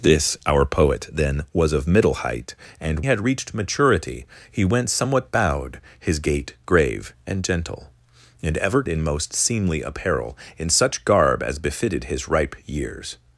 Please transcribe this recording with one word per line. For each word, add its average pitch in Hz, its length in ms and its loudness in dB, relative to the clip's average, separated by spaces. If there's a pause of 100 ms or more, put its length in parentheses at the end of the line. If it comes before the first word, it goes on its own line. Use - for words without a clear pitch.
This 78 340 4 (120)
our 71 180 4
poet, 69 480 2
then, 73 400 0
was 80 200 2
of 71 140 -2
middle 87 280 4
height; 60 400 -8 (240)
and 80 260 -4
had 123 160 0
reached 131 340 -4
maturity 101 680 0 (260)
he 104 140 0
went 120 240 2
somewhat 131 420 0
bowed, 69 480 0 (180)
his 80 220 -2
gait 73 360 -2 (100)
grave 64 500 2 (100)
and 95 160 -4
gentle, - 480 -4 (540)
and 80 140 0
ever 113 320 0
in 80 140 -2
most 76 320 -2
seemly 92 480 0
apparel, 64 560 -4 (180)
in 82 140 -4
such - 340 0
garb 76 380 4
as 65 160 -4
befitted - 460 -4
his - 240 -6
ripe 78 260 0 (100)
years. 62 540 -8 (200)